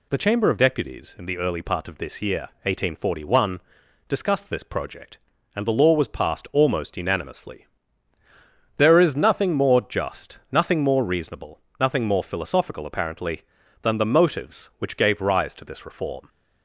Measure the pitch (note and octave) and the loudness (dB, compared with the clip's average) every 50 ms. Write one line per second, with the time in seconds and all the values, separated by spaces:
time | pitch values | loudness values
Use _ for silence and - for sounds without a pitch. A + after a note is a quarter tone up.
0 | _ _ - C3 - G3+ A#3 A#3+ A3 E3+ A#2 F#2 B2+ C3 - - F2 C2+ C2 A#1+ | _ _ -4 0 2 0 2 4 2 2 4 4 2 2 2 -2 -8 -6 -10 -12
1 | - - - - F#2 F2+ F2+ F2 F2+ F2+ F2 E2+ E2 - F#2 E2 - - D#2+ - | -16 -18 -16 -12 -8 -8 -4 -2 -2 -2 -2 -2 -2 -2 -4 -2 -4 -10 -10 -8
2 | E2+ D2 - - G#2+ G2+ F#2+ D#2+ C2 - _ _ _ G2+ F#2 - G2+ F2+ D#2 - | -8 -8 -6 -4 -2 -2 -2 -2 -4 -8 _ _ _ -4 -2 -2 -4 -6 -4 -4
3 | - G2+ E2+ D#2 D2+ D#2+ A2 B2+ A2 F#2+ F2+ F2 _ _ _ _ _ _ _ _ | -4 -4 -4 -4 -2 0 2 2 2 0 -2 -8 _ _ _ _ _ _ _ _
4 | _ _ C#3 - - - G3+ - - - - D2+ - _ - E2 C#2+ C#2+ - - | _ _ -6 -4 -2 -2 -2 -2 -2 -8 -8 -8 -8 _ -6 -6 -6 -6 -12 -18
5 | - _ - _ _ _ _ _ _ _ _ G#2 G#2 A2+ A2 A#2 D3 D#3+ D#3+ D3+ | -18 _ -20 _ _ _ _ _ _ _ _ -4 -2 -2 2 4 4 4 6 4
6 | C#3+ - - - G2+ E2 D#2 - - - - C#3+ D3+ C#3 G2 D#2+ C#2+ - - - | 0 -2 -2 -2 -2 -2 -2 -4 -8 -2 2 2 2 4 2 -2 -4 -6 -8 -6
7 | E2+ F2+ F#2+ F2+ D2+ C2+ - - - - - - _ _ _ _ _ _ _ _ | -2 -2 -2 -2 -2 -8 -14 -14 -14 -16 -18 -18 _ _ _ _ _ _ _ _
8 | _ _ _ _ _ _ _ - _ _ _ _ _ _ _ - C#3+ D#3 E3 F3 | _ _ _ _ _ _ _ -20 _ _ _ _ _ _ _ 4 6 8 8 8
9 | F3+ D#3+ C3 C#3 E3+ A3+ G#3 - G3+ F#3 D#3+ C3+ C#3 C3+ B2 B2 - - - F#2 | 6 6 2 2 2 2 2 2 0 0 2 2 4 4 4 4 2 0 -4 -4
10 | D2+ C2+ - - - - - - _ _ - D3+ E3+ - F3+ D#3 C#3+ C#3 C3+ C3+ | -4 -4 -8 -12 -16 -16 -18 -20 _ _ -2 -2 0 2 0 2 2 2 2 2
11 | A#2+ F#2 F#2 F2+ D#2+ - E2+ D2+ D2+ D2+ D#2+ _ _ _ _ _ C3 C3 - C3+ | 2 0 -2 -2 -2 -6 -10 -12 -14 -16 -16 _ _ _ _ _ -2 0 0 0
12 | A#2 G#2 G2+ F#2 E2+ - - F2 D2+ - - F2+ - - - - D2+ D2+ - G2 | 0 2 0 0 0 -2 -6 -6 -4 0 0 0 0 -2 -8 -10 -10 -6 -4 -4
13 | E2+ D#2+ E2 - F#2 E2+ D#2+ - _ _ _ _ _ _ _ _ - A#2 A2 G#2+ | -4 -4 -6 -6 -6 -6 -6 -6 _ _ _ _ _ _ _ _ -2 -2 0 0
14 | G#2+ G#2+ B2 D#3 F3 D#3+ - - - D2+ - - - - _ _ G#2 - - - | 0 2 4 4 4 2 0 -6 -10 -10 -14 -16 -16 -16 _ _ -8 -8 0 2
15 | A2+ G#2+ G#2 - F#2+ G2 F#2+ F#2 F2+ - - - - - D2 - - - - - | 2 2 2 2 2 2 2 2 0 -2 -8 -14 -14 -14 -14 -14 -14 -16 -10 -8
16 | F#2 D2+ C2 - - _ _ _ _ _ _ _ | -8 -8 -8 -10 -14 _ _ _ _ _ _ _